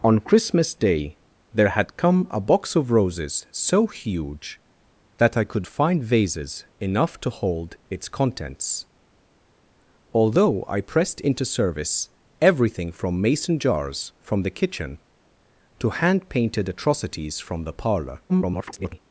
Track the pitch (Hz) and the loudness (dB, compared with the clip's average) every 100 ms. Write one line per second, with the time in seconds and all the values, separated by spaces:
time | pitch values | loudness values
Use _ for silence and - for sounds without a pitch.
0 | 113 110 - 220 - 170 160 - 104 80 | 6 4 6 4 4 0 0 0 2 2
1 | 73 - _ _ _ 107 101 107 101 - | -2 -10 _ _ _ 2 2 2 -2 0
2 | 175 180 - 107 101 196 - 170 127 117 | 2 4 0 -4 2 2 2 -2 4 4
3 | 95 85 73 - - - - 196 226 - | 2 -2 -6 -8 -10 -8 0 2 2 -2
4 | 110 87 71 73 - - _ _ _ _ | -4 -4 -4 -8 -14 -18 _ _ _ _
5 | _ _ 117 117 107 107 90 - 156 180 | _ _ 2 2 -2 -2 -4 -2 0 0
6 | 113 117 98 82 71 - - _ 98 98 | 2 2 2 -2 -10 -12 -18 _ -2 0
7 | 160 - 127 - 98 82 82 - _ 92 | 0 -2 -8 -4 -4 -2 -6 -14 _ -10
8 | - - 135 - 71 - - - - _ | -8 -2 -2 -2 -10 -8 -8 -8 -12 _
9 | _ _ _ _ _ _ _ _ _ _ | _ _ _ _ _ _ _ _ _ _
10 | _ 113 110 131 202 98 - 101 - 160 | _ 2 4 4 2 0 -4 -6 -2 -2
11 | 180 - 143 135 131 - 98 78 76 - | -2 -2 -2 -2 -4 0 -2 -2 -6 -6
12 | - _ _ _ 180 156 117 - 85 - | -8 _ _ _ 4 4 0 0 -8 -4
13 | 92 90 107 147 - 160 131 80 71 69 | -2 0 0 0 -2 0 0 0 -2 -8
14 | - _ - 104 92 - 185 - 73 69 | -14 _ -4 -2 -2 -2 -4 -4 -10 -10
15 | _ _ _ _ _ _ _ _ 113 - | _ _ _ _ _ _ _ _ -2 2
16 | 170 190 - 131 117 113 95 90 - 147 | 2 2 0 0 0 0 -4 -2 -2 0
17 | - - 76 - - 85 80 - 117 98 | -4 -6 -8 -10 -8 -6 -6 -4 -2 -2
18 | 65 67 _ 185 92 165 - - - - | -2 -12 _ 0 0 -4 -6 -10 -10 -10
19 | _ | _